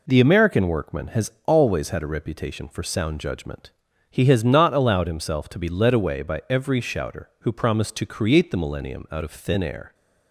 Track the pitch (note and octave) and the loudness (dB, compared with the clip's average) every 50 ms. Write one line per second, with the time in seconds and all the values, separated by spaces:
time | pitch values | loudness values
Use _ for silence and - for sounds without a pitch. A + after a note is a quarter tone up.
0 | _ - C3 B2+ A#2+ C3+ F#3 G#3+ A3+ G#3 - A#2+ F#2+ F2 E2 D2+ - _ - D2 | _ 4 6 6 8 8 6 6 4 4 2 2 0 2 -2 -4 -4 _ -8 -8
1 | C2+ D2 - A2+ G2+ - _ _ _ - D#3 D#3+ D3 A#2 F#2+ D#2 C#2+ - - E2+ | -8 -4 -2 -4 -4 -4 _ _ _ 2 4 4 4 4 2 0 -2 -4 -6 -6
2 | D2+ D2 D#2 D2+ - D#2 D#2 - D2+ C#2 - - - C#2+ _ - G2 - - - | -4 -4 -6 -6 -6 -10 -10 -8 -10 -10 -10 -10 -14 -12 _ -10 -8 -6 -4 -4
3 | E2 D#2+ D#2 C#2+ - D2 C2 B1+ - C2 - _ - - _ _ _ _ _ _ | -4 -4 -6 -6 -6 -6 -8 -8 -10 -14 -14 _ -18 -20 _ _ _ _ _ _
4 | _ _ _ - B2+ C3+ C#3 A2+ G#2+ B2 C3 D3+ E3+ D#3+ B2 C#3+ C3 A#2+ G2+ F2+ | _ _ _ 2 4 4 4 4 4 4 4 4 4 4 2 0 2 2 2 2
5 | E2+ E2+ E2 D#2 - - D#2+ D2+ - - - - F2 E2 E2+ F2+ A2 A#2+ B2+ A2+ | 0 -2 -4 -6 -6 -4 -6 -6 -6 -8 -10 -8 -6 -6 -2 2 2 2 2 2
6 | F#2+ E2 C#2 C#2 C#2+ D#2 D#2+ D2+ - _ B2+ C3 C3 C#3 C3+ B2 A#2 - - E2 | 0 0 -4 -4 -6 -6 -6 -8 -4 _ -4 -4 -2 -2 -2 -2 -2 -4 -6 -6
7 | C2 A#1+ - - - _ _ _ - A#2+ G#2+ - - A#2 G#2+ A2 G#2+ - - - | -8 -8 -10 -14 -18 _ _ _ -6 -6 -4 0 0 0 2 0 -2 -2 -4 -8
8 | A2+ - - - A2 G#2 C#3 E3+ E3 - - F#2 D#2+ C#2+ D2 C#2+ C2+ C2 B1+ C2 | -8 -8 -4 -2 0 4 4 4 4 2 -4 -4 -4 -4 -4 -6 -8 -8 -10 -12
9 | - _ - D#2+ E2 D#2 - - - - G2+ G2 F2+ D2 A#1+ - - - _ _ | -12 _ -8 -8 -8 -8 -12 -12 -4 -2 -2 -2 -2 -4 -6 -10 -14 -18 _ _
10 | _ _ _ _ _ _ | _ _ _ _ _ _